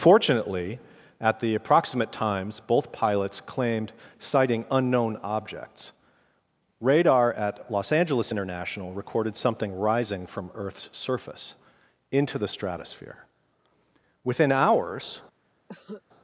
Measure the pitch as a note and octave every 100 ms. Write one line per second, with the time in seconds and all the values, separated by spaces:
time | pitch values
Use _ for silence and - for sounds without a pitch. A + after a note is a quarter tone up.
0 | D#3+ G#3+ G#3 B2 G#2 F#2 F2 B2 - -
1 | - _ A2 A2 A#2 G#2+ - D3+ - B2+
2 | A2+ - A2 G2 G2 - - A#2+ - -
3 | A2 G#2 G2 - - - A#2+ A2+ A2 -
4 | - _ - C#3 C3 A2+ A#2 C3+ B2+ B2
5 | A2+ G#2+ G2+ G#2+ G#2 D#2+ B1 - - _
6 | _ _ _ _ _ _ _ _ A#2+ D3+
7 | E3+ B2+ A#2+ G#2+ G#2 - - G#2 G2 D#3
8 | F3 B2+ A2 G#2+ F#2+ F2+ F2+ - F#2 F#2+
9 | - A#2 A2 G#2 B2 A2 G#2 F#2 G#2+ A#2
10 | G#2+ F#2+ F2+ - F2 - G2 - - -
11 | - B2+ - - - - _ _ _ _
12 | _ C3+ C#3+ B2+ G#2 - G2 E2+ - -
13 | - - - _ _ _ _ _ _ _
14 | _ _ B2+ B2 C#3+ C3+ E3 G3+ F2 G#2
15 | - - - _ _ _ _ - - G#3
16 | _ _